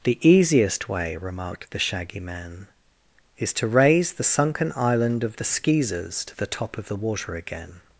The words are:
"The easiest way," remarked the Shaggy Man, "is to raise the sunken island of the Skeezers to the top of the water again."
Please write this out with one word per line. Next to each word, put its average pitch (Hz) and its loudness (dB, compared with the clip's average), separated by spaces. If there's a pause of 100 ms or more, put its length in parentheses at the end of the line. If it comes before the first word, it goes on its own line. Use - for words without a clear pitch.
"The 120 2 (100)
easiest 160 6
way," 87 -4
remarked 90 -8
the 98 -8
Shaggy 90 -4
Man, 87 -12 (720)
"is - -4
to - -2
raise 143 4
the - -6
sunken 151 0
island 117 2
of 110 -6
the 113 -8
Skeezers 98 -2
to - -14
the 101 -4
top - -6
of - -10
the 104 -4
water 101 -4
again." 85 -10 (200)